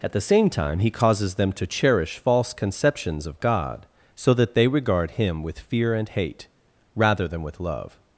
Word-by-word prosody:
At - - -5
the - - 0
same 205 0 +4
time 75 - -3
he 115 +2 +2
causes 105 -5 +1
them 95 -1 0
to 100 - -6
cherish - - +1
false 125 -1 +2
conceptions 100 - -2
of - - -12
God, - - -2 0.3
so 130 - +3
that 120 -2 +1
they 115 +1 +6
regard 105 - 0
Him 90 -9 -2
with 80 - -9
fear 115 -2 -1
and 110 0 -3
hate, 95 -7 -6 0.5
rather 105 -5 +2
than 85 -2 -8
with 75 - -11
love. - - -7
105 Hz, 190 wpm, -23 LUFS, 90-120 Hz, 0.5 s, they